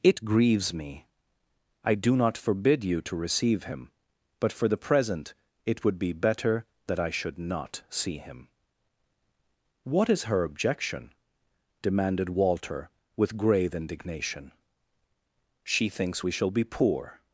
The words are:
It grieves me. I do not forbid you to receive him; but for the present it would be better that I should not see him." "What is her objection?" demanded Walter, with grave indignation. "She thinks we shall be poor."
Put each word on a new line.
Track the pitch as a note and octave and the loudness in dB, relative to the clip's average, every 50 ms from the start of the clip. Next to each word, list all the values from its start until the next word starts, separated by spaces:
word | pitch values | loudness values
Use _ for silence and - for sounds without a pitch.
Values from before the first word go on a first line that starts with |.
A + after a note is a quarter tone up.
| - | 6
It | F3+ G3 - A2+ | 6 4 4 0
grieves | G#2+ G#2+ A2+ A#2+ A#2+ A2+ G2+ F#2 - F2 | 2 4 6 6 6 4 4 2 -2 -4
me. | D#2+ D2+ C#2+ C#2 D2 _ _ _ _ _ _ _ _ _ _ _ _ _ _ _ _ - | -6 -8 -10 -12 -14 _ _ _ _ _ _ _ _ _ _ _ _ _ _ _ _ 0
I | A#2 A2 | 0 0
do | G2+ F#2+ A#2+ C3 | 2 4 2 4
not | B2+ A#2+ A2+ A2 | 6 4 2 2
forbid | - - A#2 G2+ G2 G2 C3 D3+ C#3+ G#2 | 0 0 0 0 4 4 4 4 4 2
you | F#2 F2 E2 | 0 0 0
to | - - F#2 | -2 -4 -6
receive | E2 E2+ E2+ - - B2 A#2 A2+ F2+ - | -4 -4 -2 -2 0 2 2 0 0 -2
him; | - D#2 C2 B1 - _ _ _ _ _ _ _ _ _ _ | -8 -10 -10 -12 -16 _ _ _ _ _ _ _ _ _ _
but | - G#2+ | -2 -2
for | - - A#2 | 0 0 0
the | G#2+ G#2+ | 0 0
present | - - - D3 C#3+ B2 A2 F#2+ D#2 D2 - - _ _ _ _ _ _ | -2 0 2 2 2 2 0 -4 -6 -6 -12 -18 _ _ _ _ _ _
it | A2+ A2+ - - | -4 -4 2 0
would | G#2+ F#2+ F2 | 0 0 2
be | F#2+ F2+ | -2 -4
better | E2+ E2 A2+ A2 A2 - - A#2 A2 A2+ A2+ _ _ _ _ | -2 0 0 0 0 0 0 0 0 0 -4 _ _ _ _
that | - F#2 E2+ | -4 -2 -2
I | E2+ E2 | -2 -2
should | D#2 - - E2+ C#2+ | -4 -4 -6 -6 -6
not | E2+ E2+ E2+ F2+ E2 C#2 - - - _ _ | -6 -6 -4 -4 -6 -6 -8 -12 -16 _ _
see | - - - G2 D#2+ | -6 -4 -4 -4 -6
him." | C#2+ - D2 B1+ B1+ B1+ _ _ _ _ _ _ _ _ _ _ _ _ _ _ _ _ _ _ _ _ _ _ _ _ _ _ _ _ | -8 -12 -16 -16 -16 -20 _ _ _ _ _ _ _ _ _ _ _ _ _ _ _ _ _ _ _ _ _ _ _ _ _ _ _ _
"What | C3 C#3 F3+ A3 A#3+ | 0 2 2 4 4
is | G#3+ - - | 2 0 2
her | A2+ G#2 F#2 E2+ | 0 0 0 0
objection?" | D#2 D2 - - A#2 C#3+ - - - - C2+ A#1 - _ _ _ _ _ _ _ _ _ _ _ _ _ _ | 0 -4 -2 -2 -2 -2 -2 -6 -8 -8 -10 -12 -16 _ _ _ _ _ _ _ _ _ _ _ _ _ _
demanded | - G2+ F#2+ G2 F#2+ F#2+ F#2+ F#2 F#2+ F2+ | -2 0 2 2 2 2 0 0 -2 -2
Walter, | F2+ F#2 G2 F#2 F2 F2 - - D#2 C#2 C#2+ - _ _ _ _ _ | 2 2 4 4 2 0 -2 -8 -8 -10 -10 -12 _ _ _ _ _
with | - G#2+ - A2+ | 0 0 0 2
grave | G#2+ G#2 A2 G#2 F#2+ F2+ F2 F2 | 0 2 4 4 4 2 0 -2
indignation. | E2+ D#2+ D#2 - D#2+ - F2 E2 D2+ - - - C#2+ C#2 C2 _ _ _ _ _ _ _ _ _ _ _ _ _ _ _ _ _ _ _ _ _ _ _ | -4 -6 -6 -10 -10 -8 -10 -8 -6 -8 -8 -8 -10 -14 -18 _ _ _ _ _ _ _ _ _ _ _ _ _ _ _ _ _ _ _ _ _ _ _
"She | - - - A2+ G2+ | -4 -2 -2 -2 -2
thinks | - - F#2+ F2+ F2+ - | -2 -4 -4 -4 -4 -4
we | - F2+ | -4 -4
shall | - - G#2 F#2+ | -2 -2 -2 0
be | G2 A#2 A2+ | 0 -2 -2
poor." | _ - - C#3+ G#2+ D#2 C2 B1 - - _ _ _ | _ -2 0 0 0 0 -2 -6 -12 -18 _ _ _